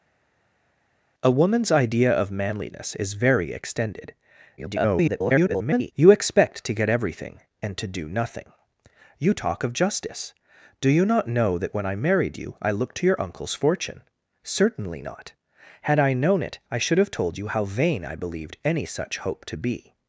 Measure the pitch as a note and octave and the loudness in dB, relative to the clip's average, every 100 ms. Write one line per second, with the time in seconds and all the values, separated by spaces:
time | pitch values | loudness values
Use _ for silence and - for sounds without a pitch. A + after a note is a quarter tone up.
0 | _ _ _ _ _ _ _ _ _ _ | _ _ _ _ _ _ _ _ _ _
1 | _ _ C3 B2+ F3+ A#3 A3+ D3+ A#2+ A#2 | _ _ 2 6 4 2 2 2 4 4
2 | B2 D#2 G2+ G2 G2 G#2+ C2 - - - | 4 2 0 -2 -4 -4 -8 -10 -12 -6
3 | G2 G2+ B2 B2 D#2 A#1+ - - A2 - | -6 0 2 2 0 -8 -8 -4 -4 -4
4 | - _ _ _ - - - G#2 G#2+ F#2 | -16 _ _ _ -20 -14 -8 0 2 4
5 | - G#2 G#2 C3+ F3+ F#2+ A2 B3 - - | 2 0 2 2 2 0 0 -2 -2 6
6 | F3 G3+ - - D#3+ - - G#2+ G#2+ A#2+ | 8 8 4 4 2 0 -6 0 2 2
7 | G2+ - C2+ - _ _ G#2 F#2 G2+ F#2 | -2 -6 -12 -14 _ _ -8 -8 -8 -8
8 | D2+ G2+ A#2 - - _ _ _ _ _ | -6 -4 -4 -8 -16 _ _ _ _ _
9 | - _ D#3 - - E2+ B2 B2 F#3 - | -20 _ 0 0 -2 -2 -4 0 0 0
10 | - - - _ _ _ - _ C3+ D3+ | -8 -10 -14 _ _ _ -20 _ 2 4
11 | G3 A#3 A#2 A#2+ A2 F2 F#2 G#2 G2 G2 | 4 2 0 2 2 2 -2 -2 -4 -2
12 | D3 F#3+ F#2+ D2+ - - G#2 G#2 B2 - | 0 0 0 -4 -12 -4 -2 -2 -4 0
13 | F3+ F#3 F#2 - D2 - C#3+ F#3 - - | 0 0 -4 -8 -8 0 0 0 -6 -12
14 | _ _ _ _ - - G#3+ - G2 D#2 | _ _ _ _ -10 0 0 0 -8 -8
15 | C#2 - - _ _ _ - - - D3+ | -10 -12 -18 _ _ _ -20 -8 0 2
16 | C#3 B2+ D3 G3 A2+ - _ A#2+ - E3 | 2 2 2 0 -2 -10 _ -6 0 2
17 | G3+ - F2+ E2 G#2 A2+ G2 G2+ E3+ A#2+ | 2 0 -2 -2 -4 -4 -2 0 0 -2
18 | C#2 D#2+ F2 E2 D#2 - C#3+ E3 E2+ - | -6 -8 -8 -8 -10 -6 -4 -2 -4 -8
19 | - - F#2+ - - D#2+ A#2+ A#2 _ _ | -8 -6 -6 -6 -10 -6 -4 -6 _ _